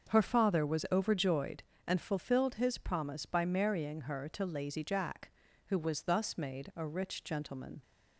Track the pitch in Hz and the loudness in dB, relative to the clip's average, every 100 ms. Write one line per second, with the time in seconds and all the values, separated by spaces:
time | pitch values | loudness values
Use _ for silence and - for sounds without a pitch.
0 | - 220 - 240 220 170 147 156 - 190 | 6 4 6 4 4 4 2 0 2 2
1 | 190 202 196 156 139 - - _ - 180 | 2 2 2 2 0 -8 -14 _ -2 -2
2 | - 196 - 247 262 214 247 - - 175 | 0 -4 2 2 2 0 -2 -2 -2 -2
3 | 143 151 - 170 175 185 208 196 147 156 | -2 -6 -2 0 2 2 2 0 -2 -4
4 | 127 139 147 - 185 151 143 151 151 196 | -4 -4 -6 -4 -4 -2 -4 -4 -2 -2
5 | 170 - - _ _ _ _ 190 160 151 | -2 -8 -16 _ _ _ _ -2 0 -2
6 | - 170 - - 139 135 - - 156 165 | 0 0 0 -4 -6 -6 -10 -6 -6 -4
7 | 190 - - 151 147 131 131 - _ _ | -6 -8 -4 -6 -4 -8 -8 -12 _ _
8 | _ | _